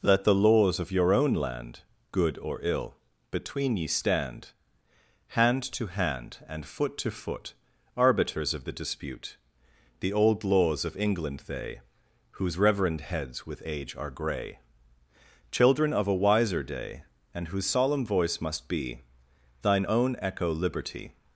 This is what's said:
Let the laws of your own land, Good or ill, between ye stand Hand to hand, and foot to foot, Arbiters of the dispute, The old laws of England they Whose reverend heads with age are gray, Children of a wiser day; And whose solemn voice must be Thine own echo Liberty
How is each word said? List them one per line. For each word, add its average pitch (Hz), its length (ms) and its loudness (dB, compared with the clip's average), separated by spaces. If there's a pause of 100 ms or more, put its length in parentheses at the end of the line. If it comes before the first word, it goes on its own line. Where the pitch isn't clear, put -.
Let 98 200 6
the 104 100 6
laws 101 460 6
of 85 120 -6
your 92 220 4
own 131 220 2
land, 60 460 -6 (300)
Good 82 280 0
or 73 240 -6
ill, 76 320 -4 (340)
between 131 480 -2
ye 82 80 0
stand 71 640 -2 (800)
Hand 123 320 2 (120)
to 113 140 -4
hand, 67 520 -4 (100)
and 76 160 -8
foot - 340 -4
to 117 120 -4
foot, - 420 -8 (420)
Arbiters 98 600 2
of 69 80 -8
the 73 80 -8
dispute, - 640 -10 (640)
The 95 120 -2
old 107 320 2
laws 87 420 2
of 82 120 -6
England 85 480 -2
they 58 360 -8 (500)
Whose 87 260 -2
reverend 95 440 4
heads 69 440 -8
with 78 200 -10
age 73 320 -6
are 73 140 -6
gray, 67 480 -6 (920)
Children 139 420 4
of 101 140 2
a 98 80 2
wiser 101 480 4
day; 60 400 -8 (320)
And 87 140 -6
whose 95 180 -4
solemn 135 380 0
voice 92 360 0
must - 280 -6
be 64 300 -4 (640)
Thine 101 240 2
own 120 340 0
echo 90 320 -2
Liberty 80 640 -4 (200)